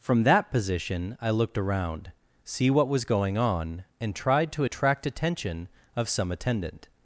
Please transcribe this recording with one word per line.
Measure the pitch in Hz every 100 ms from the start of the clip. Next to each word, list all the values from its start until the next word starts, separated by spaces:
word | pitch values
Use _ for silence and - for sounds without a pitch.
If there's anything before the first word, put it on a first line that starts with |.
From | - 120
that | 113 196 196
position | 123 95 87 - 90 90 123
I | 113
looked | 110 113 -
around | 98 98 87 80 90 - _ _
see | - - 127
what | 139 135
was | 135
going | 117 107 98 101
on, | 120 90 82 85 - _
and | 110
tried | 95 - 143 160
to | -
attract | 131 - 139 139 143
attention | - 165 175 95 82 87 - _ -
of | 117
some | - 90
attendant. | 90 - 117 80 - - _